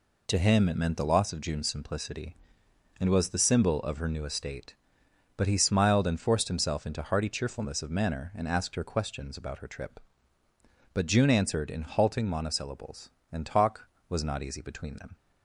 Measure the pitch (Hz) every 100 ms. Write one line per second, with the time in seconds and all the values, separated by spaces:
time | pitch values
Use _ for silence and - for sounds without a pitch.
0 | _ _ - 92 104 110 92 82 82 80
1 | 73 85 101 80 80 76 76 78 - 76
2 | - - 80 - _ _ _ _ _ _
3 | 92 92 87 - - 123 98 76 - 73
4 | 82 78 73 - 71 67 - _ _ _
5 | _ _ _ - 98 101 - 98 104 101
6 | 90 85 - 113 - 87 - 73 - 78
7 | 76 98 104 - 123 - 76 71 73 87
8 | 107 69 82 98 80 87 - - 80 -
9 | 104 - 69 69 67 67 - - 65 -
10 | - _ _ _ _ _ _ _ _ -
11 | 82 107 139 113 92 - 73 82 78 -
12 | 107 - 107 80 80 - 69 65 - -
13 | - _ _ 82 76 107 107 - - _
14 | _ 87 76 71 67 73 - - 73 -
15 | - - _ _